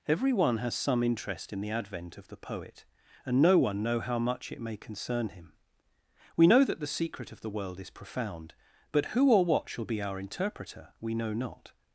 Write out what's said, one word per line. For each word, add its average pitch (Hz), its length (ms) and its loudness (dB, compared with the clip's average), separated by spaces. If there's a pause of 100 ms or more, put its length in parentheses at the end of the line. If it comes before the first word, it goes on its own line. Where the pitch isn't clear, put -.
Every 233 260 2
one 147 240 4
has 120 160 -2
some 123 300 0
interest 110 500 -2
in 98 80 -2
the 104 80 -4
advent 101 480 -6
of 101 100 -16
the 101 100 -12
poet, - 480 -10 (400)
and 127 160 4
no 180 160 8
one 104 240 2
know 117 180 0
how 123 180 -2
much 120 340 -4
it - 80 -10
may 113 160 -6
concern 113 540 -6
him. 90 220 -16 (840)
We 170 120 10
know 240 180 8
that - 160 0
the 151 80 -4
secret - 440 -6
of 117 100 -16
the 113 80 -6
world 98 300 -4
is 95 100 -10
profound, 95 640 -8 (380)
but 147 160 0
who 269 260 4
or 190 100 6
what 160 260 0
shall 113 160 -6
be 104 160 -2
our 98 180 -4
interpreter, 95 680 -8 (100)
we 113 140 -4
know 113 180 -2
not. 110 400 -6 (220)